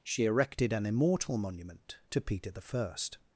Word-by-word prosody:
She 120 - +1
erected 125 0 +3
an 110 -2 0
immortal 135 - +3
monument 90 -4 -8
to - - +1
Peter 95 -3 -6 0.2
I. - - -2
110 Hz, 145 wpm, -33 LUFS, 100-135 Hz, 0.2 s, erected